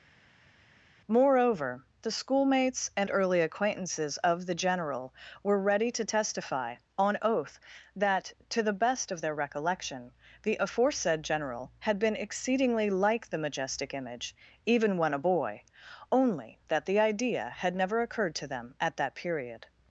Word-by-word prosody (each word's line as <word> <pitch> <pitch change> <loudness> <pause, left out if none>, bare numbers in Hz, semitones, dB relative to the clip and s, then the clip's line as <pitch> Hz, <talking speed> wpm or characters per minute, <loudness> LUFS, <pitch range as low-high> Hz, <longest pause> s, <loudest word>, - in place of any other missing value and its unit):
Moreover 235 - +4 0.2
the 225 - -4
schoolmates 265 +1 +2
and 200 0 +1
early 185 -3 +4
acquaintances 160 -4 -1
of 175 +1 +2
the 180 -1 -2
general 160 -8 -1 0.3
were 205 0 +3
ready 205 +4 +2
to 225 -2 -2
testify, 190 - -1 0.2
on 195 0 +3
oath, 220 +1 0 0.3
that, 195 -2 +1 0.2
to 230 - +1
the 215 -1 +1
best 230 +2 +1
of 180 - -5
their 155 -2 -2
recollection, 145 -4 -4 0.3
the 215 +1 +1
aforesaid 200 - +2
general 145 -5 -4
had 215 -3 0
been 220 -2 +2
exceedingly 235 0 +1
like 205 +4 +2
the 165 -4 -4
majestic 135 -2 -4
image, 120 -3 -7 0.3
even 225 -3 +4
when 160 -3 +2
a 140 +4 -3
boy, 180 -1 +1 0.5
only 230 - +2
that 155 -2 0
the 195 +3 +3
idea 220 +2 +1
had 180 -1 -2
never 215 +5 +1
occurred 210 -8 -2
to 150 - -4
them 130 -1 -9
at 165 -3 -1
that - - -2
period. 130 -10 -6
190 Hz, 145 wpm, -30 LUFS, 155-220 Hz, 0.5 s, Moreover